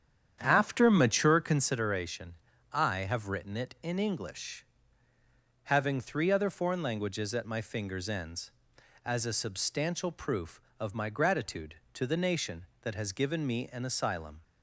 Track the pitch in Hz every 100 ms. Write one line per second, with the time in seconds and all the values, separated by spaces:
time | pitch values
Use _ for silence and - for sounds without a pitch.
0 | _ _ _ _ 131 180 208 - 233 196
1 | 120 - 151 165 - 147 - 120 110 95
2 | 87 - 87 85 _ _ _ 139 147 95
3 | 95 120 101 95 - 107 127 - 160 180
4 | 214 147 85 - - - _ _ _ _
5 | _ _ _ _ _ _ - 143 139 135
6 | - 147 175 196 202 - 175 180 143 107
7 | 101 95 104 117 113 113 110 120 98 92
8 | 95 101 82 82 - _ _ - - -
9 | - 120 113 104 113 92 - - 156 180
10 | 180 - - 110 82 - _ _ 110 107
11 | 107 110 165 175 107 87 78 - _ -
12 | 127 170 180 170 - 85 90 _ 117 104
13 | 104 98 139 165 143 120 127 123 127 -
14 | 120 90 78 78 _ _